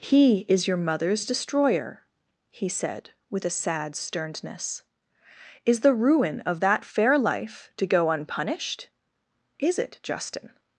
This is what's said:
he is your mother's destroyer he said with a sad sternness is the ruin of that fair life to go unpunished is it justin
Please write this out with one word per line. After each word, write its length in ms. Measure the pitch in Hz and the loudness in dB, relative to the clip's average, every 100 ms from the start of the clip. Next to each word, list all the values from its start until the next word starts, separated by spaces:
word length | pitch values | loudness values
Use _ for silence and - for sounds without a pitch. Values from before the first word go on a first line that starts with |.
he 420 | - 277 277 202 - | 4 6 8 6 2
is 200 | 190 185 | 2 2
your 100 | 180 | -2
mother's 480 | 170 156 165 214 | -2 0 0 -2
destroyer 760 | - 262 - 285 285 170 120 - _ _ _ _ _ | -2 -6 -2 2 2 2 -2 -14 _ _ _ _ _
he 180 | - 185 | -8 -6
said 440 | - 156 107 - _ _ | -4 -6 -8 -14 _ _
with 160 | 196 | -6
a 60 | 180 | -4
sad 440 | - 185 160 151 | -4 -4 -4 -6
sternness 840 | 151 - 175 156 156 160 170 - - _ _ _ _ _ - - - | -10 -8 -8 -8 -10 -12 -10 -10 -12 _ _ _ _ _ -20 -20 -2
is 180 | - 233 | 0 4
the 120 | 277 | 4
ruin 480 | 233 247 311 170 151 | 4 4 4 2 -2
of 180 | - 170 | -4 0
that 240 | 190 214 | 0 0
fair 360 | - - 226 294 | -2 0 2 2
life 500 | 208 104 220 - - - | 2 -2 -8 -14 -20 -6
to 100 | 190 | 2
go 240 | 180 165 | 2 2
unpunished 760 | 156 151 - 160 359 - - - _ _ _ _ _ _ _ | 0 -4 -6 -6 -6 -8 -12 -14 _ _ _ _ _ _ _
is 200 | 302 349 | -2 -2
it 220 | - - | -6 -8
justin 500 | - - - - - _ _ | -8 -8 -8 -12 -14 _ _